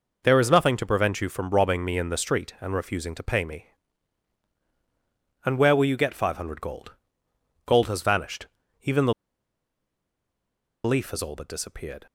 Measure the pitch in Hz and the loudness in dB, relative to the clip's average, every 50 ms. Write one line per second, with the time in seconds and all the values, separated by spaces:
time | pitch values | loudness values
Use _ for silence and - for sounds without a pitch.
0 | _ _ _ _ _ 123 131 131 120 113 156 175 - 143 127 - 113 - 107 95 | _ _ _ _ _ 4 6 6 6 6 4 6 6 4 0 0 0 0 2 2
1 | 104 104 98 - 101 90 - - 95 92 98 101 98 92 92 87 90 90 90 90 | 2 0 0 -2 -4 -4 -4 -6 -4 2 4 4 4 4 2 -2 -2 -2 -2 -2
2 | 87 85 85 82 - - 143 107 - - - _ - 95 95 92 - - 104 90 | -2 -2 -4 -4 -2 -2 -2 -2 -2 -6 -14 _ -8 -4 -4 -4 -4 -4 -8 -6
3 | 80 85 80 - - - 123 107 87 78 78 - _ _ _ _ _ _ _ _ | -6 -8 -10 -8 -6 -2 -2 -2 -2 -4 -10 -14 _ _ _ _ _ _ _ _
4 | _ _ _ _ _ _ _ _ _ _ _ _ _ _ _ _ _ _ _ _ | _ _ _ _ _ _ _ _ _ _ _ _ _ _ _ _ _ _ _ _
5 | _ _ _ _ _ _ _ _ _ 131 135 127 139 143 147 139 139 139 135 120 | _ _ _ _ _ _ _ _ _ -4 0 4 4 4 6 4 2 0 2 0
6 | 143 131 - - 104 90 80 87 87 82 73 - - 82 73 - - - - _ | -2 -2 -2 -2 -2 -2 -2 -4 -8 -10 -10 -8 -10 -10 -10 -10 -14 -20 -20 _
7 | _ _ _ _ _ _ _ _ _ _ _ _ _ - 123 120 113 - 104 90 | _ _ _ _ _ _ _ _ _ _ _ _ _ 4 4 4 4 2 -4 -2
8 | - 101 104 92 76 - - - - _ _ _ _ _ _ _ _ 143 135 143 | 0 0 0 0 0 -6 -12 -14 -14 _ _ _ _ _ _ _ _ -2 0 2
9 | 139 123 113 _ _ _ _ _ _ _ _ _ _ _ _ _ _ _ _ _ | 2 2 0 _ _ _ _ _ _ _ _ _ _ _ _ _ _ _ _ _
10 | _ _ _ _ _ _ _ _ _ _ _ _ _ _ _ _ - 117 131 131 | _ _ _ _ _ _ _ _ _ _ _ _ _ _ _ _ -2 0 0 0
11 | - - - - 92 76 73 - 76 - 82 78 - - _ - - 76 65 - | -2 -4 -8 -8 -8 -8 -10 -12 -12 -12 -10 -10 -10 -12 _ -12 -12 -12 -12 -14
12 | - _ | -16 _